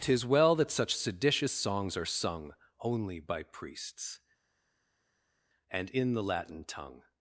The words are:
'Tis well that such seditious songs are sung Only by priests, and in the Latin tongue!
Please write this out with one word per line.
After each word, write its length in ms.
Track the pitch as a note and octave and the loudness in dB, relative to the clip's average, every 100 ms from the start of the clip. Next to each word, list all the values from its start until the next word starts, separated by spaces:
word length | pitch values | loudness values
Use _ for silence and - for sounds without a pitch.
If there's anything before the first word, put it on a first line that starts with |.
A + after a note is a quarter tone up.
'Tis 240 | - B2+ | 4 4
well 300 | B2 C#3 D#3+ | 6 6 6
that 160 | D#3+ D3 | 6 2
such 240 | - A#2 | 0 0
seditious 560 | - - F#2 C#3 C#3+ C#3+ | 0 -2 2 2 2 2
songs 440 | - G#2+ G2+ G2 | 0 0 0 -2
are 120 | F2 E2 | -2 -2
sung 480 | - G2+ E2+ D2 - _ _ | -2 -2 -4 -8 -16 _ _
Only 400 | A#2 A#2 G2+ E2+ | -2 -2 -2 -6
by 240 | D#2 D#2+ | -4 -6
priests, 760 | D#2 - D2 - - - - - _ _ _ _ _ _ _ _ _ _ _ _ _ _ _ | -4 -12 -12 -10 -12 -8 -10 -10 _ _ _ _ _ _ _ _ _ _ _ _ _ _ _
and 220 | F#2 F#2+ | -6 -2
in 240 | C3 B2+ | 0 2
the 100 | A#2 | 0
Latin 400 | G2 F2 E2 D#2+ | 0 -2 -4 -12
tongue! 440 | D#2+ - C#2 B1 _ _ | -10 -10 -12 -16 _ _